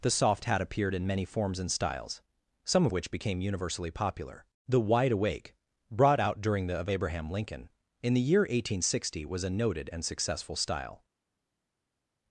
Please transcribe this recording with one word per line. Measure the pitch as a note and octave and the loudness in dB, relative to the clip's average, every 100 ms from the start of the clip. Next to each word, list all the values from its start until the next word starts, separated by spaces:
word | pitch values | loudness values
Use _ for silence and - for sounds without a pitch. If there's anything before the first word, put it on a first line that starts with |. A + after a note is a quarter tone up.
The | - | 2
soft | - A#2+ G2+ | 4 4 4
hat | - G2 | 2 0
appeared | F#2 - G2 | 0 0 0
in | F#2+ | 0
many | F#2 G2 | 0 -2
forms | F#2 A2+ G2 F2+ | -2 -2 -2 -2
and | F2+ | -4
styles, | - F2 C2 A1+ - _ _ _ _ | -2 -2 -4 -8 -12 _ _ _ _
some | - F#3 | 0 2
of | D3 | 4
which | F2 - | 0 -4
became | F2+ A2 F2+ | -6 -4 -2
universally | G2 F#2+ F2 - E2+ | -2 -2 -4 -4 -6
popular. | - G2+ - C2+ - _ _ - | -2 -4 -4 -12 -12 _ _ 0
The | B2+ | 2
"wide | G#2 A#2 C3 | 4 2 4
awake," | G#2 G#2 D#2 - _ _ _ _ | 2 0 -2 -10 _ _ _ _
brought | G#2+ C#3 C#3 | 4 6 6
out | G#2 G#2 | 2 0
during | G#2 G2+ F2+ | 0 2 2
the | F2 | -2
of | F2+ | 0
Abraham | F#2+ E2 E2 D#2 | 0 0 -2 -4
Lincoln, | G2 G#2+ C#2 B1+ _ _ _ | -4 -4 -10 -14 _ _ _
in | B2 | 2
the | B2 | 4
year | B2+ G3 G3+ | 6 4 4
eighteen | A#2+ - G2 | 0 0 -2
sixty, | - B2+ - - | 0 -2 -4 -8
was | D2 F2+ | -6 -4
a | F#2 | -2
noted | F#2+ A#2 D#2+ C#2 | 0 0 0 -6
and | E2+ | -6
successful | - - - D2+ - | -6 -4 -4 -4 -6
style. | D2+ - D#2 A#1+ - _ _ _ _ _ _ _ _ _ _ _ _ _ | -6 -4 -4 -6 -12 _ _ _ _ _ _ _ _ _ _ _ _ _